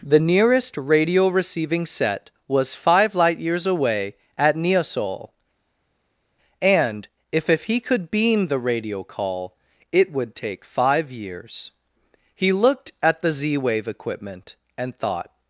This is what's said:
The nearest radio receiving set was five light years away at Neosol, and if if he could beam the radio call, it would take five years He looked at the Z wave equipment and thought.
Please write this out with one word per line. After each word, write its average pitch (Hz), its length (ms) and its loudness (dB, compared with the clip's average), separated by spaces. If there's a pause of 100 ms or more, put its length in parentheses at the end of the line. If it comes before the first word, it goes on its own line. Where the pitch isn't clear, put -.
The 147 160 6
nearest 208 580 2
radio 160 500 2
receiving 170 580 -2
set - 460 -4 (160)
was 135 260 0
five 196 400 2
light 170 240 2
years 165 300 -2
away 113 480 0 (200)
at 147 200 2
Neosol, 160 760 -2 (1300)
and 139 480 2 (200)
if 160 200 -2
if 160 160 2
he 226 160 0
could 196 280 -2
beam 214 380 2
the 135 100 -2
radio 110 460 -4
call, 92 540 -6 (340)
it 185 220 2
would 120 200 -4
take 101 320 -10
five 139 460 0
years 104 600 -12 (640)
He 190 160 2
looked 226 400 2 (100)
at 160 180 2
the 165 120 0
Z 143 260 -2
wave 113 300 -2
equipment 101 680 -10 (240)
and 127 180 -8
thought. 92 360 -6 (180)